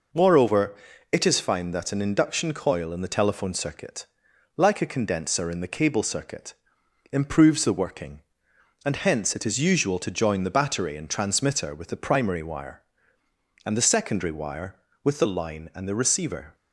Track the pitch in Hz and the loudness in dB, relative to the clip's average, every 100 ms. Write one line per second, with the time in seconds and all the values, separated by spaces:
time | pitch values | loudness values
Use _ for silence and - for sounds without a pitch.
0 | _ 156 185 160 117 104 101 - - - | _ 4 8 8 8 4 2 -6 -20 -20
1 | _ 175 175 151 - 92 87 87 - 101 | _ 2 2 2 0 -2 -2 -4 -4 -2
2 | 101 101 151 - 165 151 - 87 82 85 | 0 0 0 0 -4 -2 0 0 -2 -6
3 | 92 - 104 98 95 87 - - - - | -4 2 2 0 -4 -4 -6 -10 -14 -14
4 | - _ _ _ _ - 190 208 147 139 | -18 _ _ _ _ 2 2 2 -4 -2
5 | 110 82 78 - 85 87 90 - 156 113 | -2 -2 -2 -4 -2 -4 -6 0 0 2
6 | - 78 - - - - _ _ _ _ | -2 -6 -8 -14 -16 -20 _ _ _ _
7 | _ 139 143 - 156 151 - 95 90 - | _ -4 2 8 8 6 0 0 -2 -6
8 | 76 73 _ _ _ _ _ _ 143 139 | -14 -14 _ _ _ _ _ _ -4 0
9 | 196 131 92 - 113 117 165 180 101 92 | 0 0 -2 -4 -2 0 2 2 0 -2
10 | - 92 110 98 92 135 143 - 85 76 | -4 0 2 2 2 0 0 -2 -4 -6
11 | 78 - 101 - 139 - 76 73 85 95 | -6 -4 -2 0 0 -2 -6 -10 -10 -10
12 | - 147 110 87 80 76 69 - _ _ | 0 0 2 -2 -6 -8 -10 -16 _ _
13 | _ _ _ _ _ _ - 107 - 226 | _ _ _ _ _ _ -4 0 2 2
14 | - 101 85 78 73 73 95 - _ _ | 0 -4 -4 -6 -8 -8 -10 -14 _ _
15 | 139 143 131 90 82 78 82 - 95 104 | -4 0 0 0 -6 -10 -14 -10 -4 0
16 | 127 - 160 - 76 _ _ | 0 0 -2 -8 -12 _ _